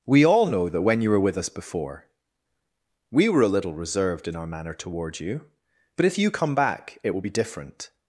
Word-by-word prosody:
We 140 +4 +7
all 220 +7 +6
know 90 - 0
that - - -3
when 115 0 +3
you 110 -1 +2
were 105 - +5
with 95 -2 +1
us - - -3
before - - -9 1.0
we - - +5
were - - +4
a - - +4
little 95 -5 -2
reserved 85 +1 -3
in 85 0 -6
our 80 0 -9
manner 80 0 -9
toward 85 -2 -8
you, 110 - -7 0.5
but 170 - +3
if 185 0 +2
you 205 +1 +3
come 160 -7 -1
back 140 0 -1
it - - -1
will 95 - -4
be 100 +2 -6
different. 75 - -6
100 Hz, 215 wpm, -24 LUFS, 85-140 Hz, 1.0 s, We